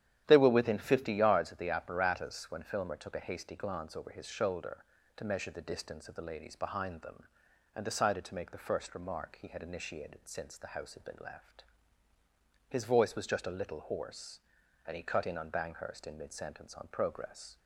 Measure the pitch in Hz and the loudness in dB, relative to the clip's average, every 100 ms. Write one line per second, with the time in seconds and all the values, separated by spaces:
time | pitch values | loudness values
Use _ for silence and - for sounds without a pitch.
0 | _ _ - 151 135 117 117 104 - 131 | _ _ 10 12 12 10 6 0 4 2
1 | - 101 107 92 82 - 87 82 - 90 | 4 4 8 6 4 -4 -2 -2 -2 2
2 | 90 87 71 - - 82 - 104 90 76 | 2 2 -4 -8 -8 -10 -4 -4 -4 -6
3 | 98 78 - 90 - 90 101 90 78 - | -8 -8 -6 -8 -8 -8 -6 -4 -6 -10
4 | - - - - 104 90 - - - _ | -12 -12 -12 0 0 0 -6 -10 -18 _
5 | _ - 107 95 - 82 78 87 - 78 | _ -10 -4 -2 -4 -10 -8 -8 -8 -12
6 | - - 85 78 80 - 87 101 95 82 | -10 -10 -8 -10 -12 -6 -4 -4 -6 -8
7 | - - - _ _ _ _ - 107 - | -12 -16 -20 _ _ _ _ -6 -4 2
8 | 110 92 - 92 85 95 - 98 - - | 2 2 -4 -8 -8 -10 -2 -2 -2 -10
9 | 90 82 78 - 101 85 85 87 - 80 | -6 -6 -8 -12 -12 -10 -8 -8 -8 -10
10 | 71 - - - 71 - - - - - | -12 -14 -10 -10 -10 -12 -10 -8 -8 -12
11 | - - - - - - - _ _ _ | -14 -12 -14 -14 -18 -20 -20 _ _ _
12 | _ _ _ _ _ _ _ 131 110 120 | _ _ _ _ _ _ _ -6 6 8
13 | 104 - - - 95 92 98 78 - 90 | 8 2 -2 -2 -2 -4 -4 -6 -6 -6
14 | 58 - - - _ _ _ _ - 85 | -6 -10 -14 -16 _ _ _ _ -8 -8
15 | - 104 95 85 80 85 82 82 - - | 0 0 0 -4 -4 -4 -4 -6 -10 -8
16 | - 76 73 - 78 - - - - - | -12 -12 -12 -8 -10 -10 -16 -14 -10 -2
17 | 92 - - - - - | -2 -2 -10 -10 -18 -18